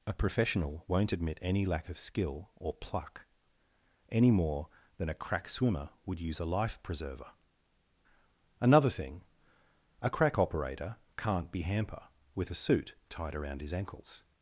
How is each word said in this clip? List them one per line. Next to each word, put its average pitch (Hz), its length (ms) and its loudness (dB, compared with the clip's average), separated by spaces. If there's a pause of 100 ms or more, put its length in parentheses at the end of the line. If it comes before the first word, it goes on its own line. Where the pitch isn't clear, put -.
"A - 60 -2
professional 87 720 0
won't 98 260 2
admit 82 300 -2
any 95 240 2
lack 82 240 -2
of 87 80 -8
skill 80 580 -4
or 80 180 -4
pluck, - 520 -8 (840)
any 120 220 8
more 78 380 2 (280)
than 82 120 0
a 78 40 -2
crack - 360 -4
swimmer 82 400 0 (160)
would 95 140 -4
use 82 200 -4
a 85 60 -2
life 98 360 -2
preserver. 71 500 -8 (1300)
Another 139 280 8
thing, 80 360 -4 (760)
a 113 80 0
crack 151 280 2
operator 76 600 -2 (180)
can't 92 340 -2
be 92 120 -4
hamper 98 420 -2 (320)
with 92 140 -2
a 87 40 -6
suit - 400 0 (160)
tied 78 240 -6
around 71 280 -6
his 73 120 -6
ankles. - 500 -8 (180)